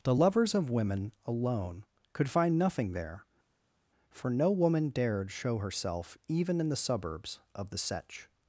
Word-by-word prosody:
The 130 -2 +4
lovers 200 - +5
of 170 -11 +2
women 105 -2 -1
alone 115 -6 -2 0.3
could 140 -3 0
find 170 -1 +4
nothing 170 - +1
there, 85 -2 -8 0.8
for 125 - -5
no 150 +9 +4
woman 165 -5 +3
dared 110 -7 -1
show 115 +1 -3
herself 90 -4 -4
even 170 +2 +1
in 155 -1 +1
the 140 - 0
suburbs 90 -13 -2 0.2
of - - -9
the - - -9
Setch. - - -3
125 Hz, 155 wpm, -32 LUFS, 100-165 Hz, 0.8 s, lovers